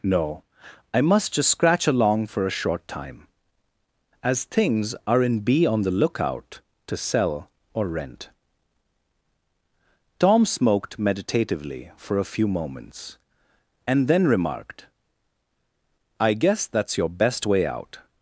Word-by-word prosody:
No, 85 -6 -1 0.5
I - - +3
must 200 +6 +3
just 145 - +3
scratch 170 0 +4
along 110 -6 +2
for 100 -2 -3
a 95 - -2
short - - -3
time - - -12 1.0
as 125 +1 0
things 115 - 0
are 120 +3 +4
in 120 -2 0
be 130 +11 +3
on 110 -8 +1
the 95 -2 -1
lookout 90 - -2 0.3
to - - -5
sell 75 0 -2 0.2
or 110 -3 -2
rent." 75 -7 -9 1.9
Tom 215 +5 +6
smoked 110 - 0
meditatively 100 - -3
for 100 -1 -3
a - - 0
few 110 +3 -2
moments, 80 -9 -8 0.7
and 130 0 +2
then 175 +2 +4
remarked, 90 -10 -2 1.3
"I 110 -1 +3
guess 195 - +1
that's 105 -2 -2
your 80 - 0
best 110 +5 0
way 100 -2 +2
out." - - -9
110 Hz, 130 wpm, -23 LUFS, 95-130 Hz, 1.9 s, Tom